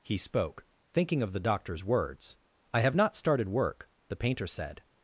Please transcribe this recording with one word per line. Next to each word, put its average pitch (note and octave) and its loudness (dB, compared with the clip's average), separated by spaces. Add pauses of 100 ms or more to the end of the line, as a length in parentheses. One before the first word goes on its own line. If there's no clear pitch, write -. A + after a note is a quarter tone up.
He G#2 -2
spoke, - -2 (280)
thinking E3+ 2
of G2 -2
the G2 -2
doctor's F#2 -2
words." F2+ -2 (360)
I A#2 2
have C3 2
not G3+ 4
started B2+ 2
work," G2+ -2 (180)
the G2+ -6
painter A#2+ -2
said. D2+ -6 (220)